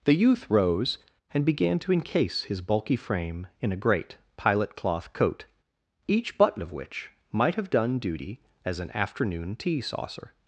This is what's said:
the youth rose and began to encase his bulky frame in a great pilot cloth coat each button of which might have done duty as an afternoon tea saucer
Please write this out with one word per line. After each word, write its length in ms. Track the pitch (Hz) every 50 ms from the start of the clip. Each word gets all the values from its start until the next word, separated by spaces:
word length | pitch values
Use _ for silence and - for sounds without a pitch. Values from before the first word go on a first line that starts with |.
| _
the 120 | - 147
youth 340 | 165 220 254 254 - - -
rose 480 | 107 104 95 90 85 90 120 - - - _ _ _ _ _ _
and 140 | - 147 143
began 320 | 160 151 - 175 170 175 170
to 120 | - 185
encase 520 | 180 170 165 - - 175 120 87 - - -
his 180 | - 104 92
bulky 340 | 90 - 107 107 - - 139
frame 520 | 117 - - 110 90 85 85 82 85 92 - _ _
in 120 | - 107
a 40 | 95
great 400 | 95 - 120 104 85 - _ - _ _ _ _
pilot 400 | - - 110 101 104 107 - -
cloth 360 | - - 95 85 85 - -
coat 340 | _ - - 87 - - - _ _ _ _ _ _ _ _ _ _ _ _
each 320 | - 202 226 233 - - -
button 240 | 202 214 - 110
of 80 | 85 82
which 400 | 82 69 67 - - - - - _ _ _ _
might 240 | - 107 120 156 175
have 120 | 226 196 185
done 300 | - 117 110 120 131 127
duty 420 | 120 95 82 78 69 90 117 _ _ _ _ _ _
as 140 | 92 90 85
an 120 | 87 - -
afternoon 600 | 107 101 - - - 123 101 87 85 85 90 110
tea 240 | - - 180 165 139
saucer 520 | - - - - - - - - - - _ _ _